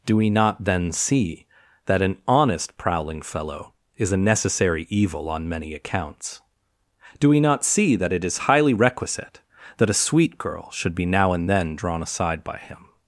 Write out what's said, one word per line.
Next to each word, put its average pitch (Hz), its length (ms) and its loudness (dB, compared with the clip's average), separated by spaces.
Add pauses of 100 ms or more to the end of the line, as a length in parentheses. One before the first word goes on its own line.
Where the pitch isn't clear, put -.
Do 110 100 2
we 107 140 2
not 107 340 2
then 90 280 0
see, 98 540 -2 (400)
that 95 160 0
an 95 160 0 (100)
honest 123 500 2
prowling 80 440 -4
fellow 76 520 -10 (240)
is 98 140 -2
a 98 60 2
necessary 95 720 0
evil 85 400 0
on 80 200 -6
many 78 240 -8
accounts? - 680 -8 (800)
Do 143 100 4
we 147 100 6
not 147 260 2
see 190 300 2
that 90 180 -2
it 87 120 -2
is 87 140 -4 (100)
highly 143 240 4
requisite - 680 -2 (380)
that 107 120 4
a 104 40 0
sweet - 440 2
girl 85 320 -8
should - 240 -4
be 90 120 -2
now 95 260 4
and 87 180 -2
then 87 260 0
drawn 82 280 -4
aside 82 400 -4
by - 140 -10
him? - 320 -20 (180)